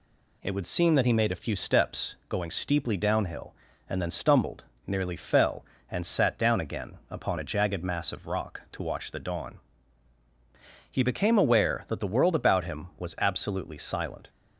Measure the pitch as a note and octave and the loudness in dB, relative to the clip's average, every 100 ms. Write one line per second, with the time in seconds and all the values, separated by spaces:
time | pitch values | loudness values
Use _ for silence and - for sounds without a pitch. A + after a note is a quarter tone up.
0 | _ _ _ _ - G2 F#2 - E3+ D3+ | _ _ _ _ -4 -2 0 4 4 4
1 | B2 A2+ G#2+ F#2 - G#2 - B2+ D#2+ - | 4 4 2 0 -2 -2 2 2 2 -2
2 | - - _ G2+ F2+ - - D3 A#2+ G2 | -4 -6 _ -4 0 -2 2 0 2 0
3 | G#2 A2 F#2 D#2+ - _ _ _ _ F#2+ | 2 2 0 -6 -12 _ _ _ _ -2
4 | E2+ - - C#3+ D#2 - - _ - G2 | 0 0 4 4 2 -6 -18 _ -4 -2
5 | F#2 E2+ - C#3+ F#2+ G1+ - _ _ F2+ | -2 -6 2 4 4 0 -14 _ _ -4
6 | F2 - G2 - A2+ A2+ D#2 D2+ A#1 - | 0 2 2 2 0 0 -2 -6 -8 -14
7 | - - - F2+ D#2+ G#2 G#2 F#2 F#2 F2 | -12 -6 -4 -4 -2 -2 0 0 -2 -2
8 | - - - F2+ - - - - E2 D2 | -4 -6 -4 -4 -4 -12 -16 -6 -4 -4
9 | - D2 C#2+ F2 B1 - _ _ _ _ | -6 -8 -6 -6 -6 -14 _ _ _ _
10 | _ _ _ _ _ _ - - _ C#3 | _ _ _ _ _ _ -20 -20 _ 0
11 | A#2+ B2 G#3+ A#3 C#3+ A2+ E2+ C#2 - A2 | 0 2 2 4 4 4 4 -2 -6 -4
12 | G2 G#2+ F3 E3+ A#2+ F#2+ F2 D2+ E2+ - | -2 2 2 2 2 2 0 -8 -10 -10
13 | F2 - G2+ F#2+ - F#2+ - D#2 - F2+ | -6 0 0 0 -2 -4 -6 -8 -4 -4
14 | D#2+ G1+ - _ _ | -4 -6 -20 _ _